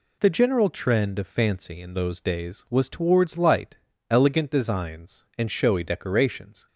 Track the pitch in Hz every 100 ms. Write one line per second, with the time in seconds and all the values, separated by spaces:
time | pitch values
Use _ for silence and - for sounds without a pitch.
0 | _ _ 202 165 247 262 202 - - 113
1 | 104 98 95 - 110 95 - 85 90 92
2 | 90 87 - 85 87 - _ 123 131 -
3 | 170 180 180 165 175 107 - - _ _
4 | _ 117 139 151 151 143 113 98 85 80
5 | 85 - _ - 113 - 127 92 82 87
6 | 95 101 131 - 101 - _